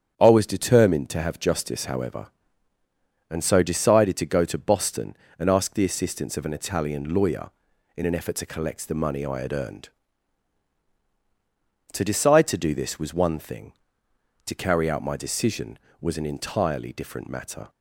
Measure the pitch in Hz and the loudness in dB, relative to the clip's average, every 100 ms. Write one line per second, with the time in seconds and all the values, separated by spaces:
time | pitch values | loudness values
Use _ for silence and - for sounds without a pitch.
0 | _ _ 110 113 101 95 - 123 107 78 | _ _ 8 8 4 -4 4 6 6 4
1 | 65 82 82 - 87 82 - - - 64 | -2 -4 -4 -2 -2 -2 -4 -8 -6 -6
2 | 62 - 52 _ _ _ _ _ _ _ | -6 -10 -14 _ _ _ _ _ _ _
3 | _ _ _ 82 - 95 85 85 - 107 | _ _ _ -6 4 4 4 2 6 6
4 | 104 87 82 90 85 76 - 104 - - | 6 0 0 0 0 -2 0 0 0 -6
5 | 50 - _ - 90 95 - - 92 - | -10 -14 _ -2 2 2 0 -2 -2 -2
6 | 87 - - - 78 76 - 90 76 73 | -6 -6 -6 -6 -6 -8 -4 -4 -4 -4
7 | 73 90 98 73 - _ _ _ _ - | -2 0 0 -2 -10 _ _ _ _ -6
8 | 85 85 82 - 80 80 80 - - 78 | -2 -2 -4 -8 -8 -6 -6 -8 -6 -4
9 | 78 69 71 65 65 71 58 50 - _ | -2 -4 -6 -6 -6 -6 -6 -12 -20 _
10 | _ _ _ _ _ _ _ _ _ _ | _ _ _ _ _ _ _ _ _ _
11 | _ _ _ _ _ _ _ _ _ - | _ _ _ _ _ _ _ _ _ -4
12 | 98 101 147 156 156 92 80 67 65 - | -2 2 6 6 6 0 -2 -2 -6 -6
13 | 76 82 87 80 - 55 50 _ _ _ | -6 0 0 0 -8 -14 -14 _ _ _
14 | _ _ _ _ - - 92 85 80 73 | _ _ _ _ -12 -6 0 2 2 -2
15 | 67 69 69 - 120 - 57 - _ _ | -4 -6 -6 -2 -2 -2 -10 -12 _ _
16 | 85 80 76 69 - 110 87 69 60 - | -4 -2 -6 -6 -6 -2 0 -2 -8 -10
17 | - 60 - 64 - 67 53 _ | -10 -10 -10 -10 -12 -14 -16 _